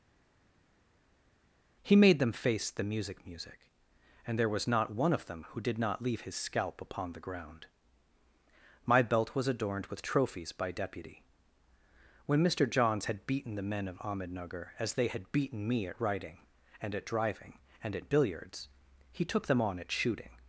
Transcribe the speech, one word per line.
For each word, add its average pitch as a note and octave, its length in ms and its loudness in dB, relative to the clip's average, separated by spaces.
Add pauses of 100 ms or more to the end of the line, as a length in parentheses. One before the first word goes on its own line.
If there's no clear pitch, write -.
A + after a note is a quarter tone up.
(1800)
He G3+ 120 6
made G3 240 10
them A#2+ 120 4
face - 380 0
the - 140 -4
music G2+ 420 -4
music, - 460 -16 (540)
and A2+ 120 -2
there A2+ 120 2
was G#2 180 0
not A2 280 2
one D3+ 180 2
of - 120 -2
them E2 240 -10
who A2 120 -8
did A2+ 160 0
not A2 240 -2
leave A#2 200 -2
his F#2 140 -10
scalp - 460 -4
upon F2+ 320 -8
the E2+ 60 -12
ground. D#2+ 480 -10 (1200)
My B2 160 6
belt A2+ 340 2
was C3 120 0
adorned G2+ 400 -2
with - 140 -8
trophies A2+ 500 0
by F#2 200 -6
deputy. F2+ 520 -8 (1000)
When D3 180 4
Mister E3 220 4
Johns A2+ 400 2
had G#2 200 -4
beaten C3+ 300 -2
the G2+ 60 -4
men G2+ 260 -2
of F#2 100 -8
Ahmednugger F2+ 800 -6
as A2+ 160 -4
they B2 140 2
had G2 240 -6
beaten A#2+ 360 -2
me A2+ 200 0
at - 120 -10
riding, G#2 400 -2 (420)
and G#2 120 -4
at F#2+ 120 -6
driving, A2 520 -2 (240)
and G2+ 140 -4
at - 140 -6
billiards, A#2+ 580 0 (440)
he F3 140 -2
took G#3 220 -2
them B2+ 140 4
on F#2+ 180 0
at - 120 -10
shooting. - 440 -4 (140)